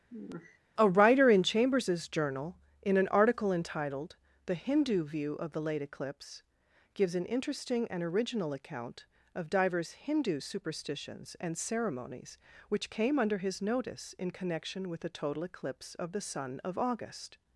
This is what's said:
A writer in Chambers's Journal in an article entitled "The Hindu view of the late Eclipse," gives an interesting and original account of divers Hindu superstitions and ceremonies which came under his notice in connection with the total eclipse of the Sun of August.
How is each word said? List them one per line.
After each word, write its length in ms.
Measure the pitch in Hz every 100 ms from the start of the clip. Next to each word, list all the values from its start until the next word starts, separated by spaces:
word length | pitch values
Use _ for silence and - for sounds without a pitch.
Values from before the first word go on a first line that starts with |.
| _ 233 202 170 - _ _ -
A 120 | 214
writer 400 | 180 208 269 262
in 120 | 202
Chambers's 640 | 185 214 262 262 202 170 -
Journal 520 | 165 147 135 156 - _ _
in 160 | 202 196
an 100 | 190
article 420 | 202 220 233 208
entitled 640 | 180 170 165 147 139 165 - _ _
"The 80 | -
Hindu 520 | 175 - 294 262 190
view 280 | 147 156 147
of 200 | 147 165
the 80 | 160
late 200 | 156 151
Eclipse," 640 | 143 - 139 - - - _ _ _ _ _
gives 220 | - 190
an 100 | 180
interesting 640 | 175 254 277 269 - 240 233
and 160 | 175
original 500 | 170 185 240 240 160
account 540 | 135 - 135 120 - - _ _
of 140 | - 160
divers 440 | 196 185 175 165
Hindu 460 | - - 311 240 147
superstitions 960 | - 196 160 151 - 143 - - - -
and 160 | 170 165
ceremonies 800 | - 226 226 123 120 131 - - - - -
which 220 | 208 -
came 280 | - 226 294
under 200 | 214 202
his 240 | 190 185
notice 520 | 196 247 - - - -
in 100 | 180
connection 600 | - 185 160 - 196 190
with 100 | 165
the 80 | 170
total 360 | - 147 147
eclipse 500 | 175 - 143 - -
of 180 | - 170
the 80 | 202
Sun 400 | - 151 131 135
of 140 | 185 185
August. 640 | 247 240 - - - - _